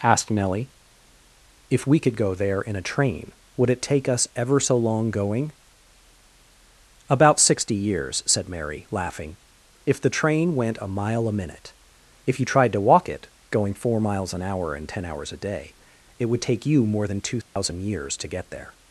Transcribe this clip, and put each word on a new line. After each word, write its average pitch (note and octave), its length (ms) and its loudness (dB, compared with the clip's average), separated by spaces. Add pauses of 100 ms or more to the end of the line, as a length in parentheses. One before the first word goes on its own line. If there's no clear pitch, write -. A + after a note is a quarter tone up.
asked A#2 280 4
Nellie. G2+ 380 0 (1000)
"If - 160 0
we C3+ 140 4
could A2+ 180 0
go G2 180 0
there G2 260 0
in G#2 140 -6
a F#2+ 60 -6
train, A2+ 520 -2 (220)
would B2 140 2
it B2 120 0
take C#3 280 2
us B2 260 0
ever C3 240 2
so C3 160 2
long A2+ 360 2
going?" G#2+ 400 -2 (1600)
"About D3 320 6
sixty - 360 2
years," F#2 500 -2
said F#2 240 0
Mary, D#2 400 -8
laughing, F2 480 -6 (480)
"if - 160 0
the F3 80 2
train D#3+ 460 0
went A2+ 260 -2
a G#2 60 -6
mile G#2+ 400 -2
a G#2+ 60 -2
minute. F#2 400 -8 (520)
If - 140 0
you C3 60 0
tried B2 280 4
to G#2 80 0
walk C3+ 280 4
it, C#2+ 180 -10 (240)
going G2+ 220 0
four A#2 260 0
miles G2+ 340 -2
an F2+ 80 -6
hour F2+ 320 -4
and D2+ 160 -10
ten G2 160 -8
hours D2+ 280 -8
a D2 60 -14
day, F2 360 -8 (440)
it A#2+ 80 -2
would A#2 160 0
take A#2+ 240 -2
you C#3+ 200 4
more G#2+ 220 0
than G2+ 140 -4
two A#2 200 -6
thousand F#2 420 -6
years F#2 380 -6
to - 100 -10
get F2+ 220 -8
there. C2+ 260 -16 (140)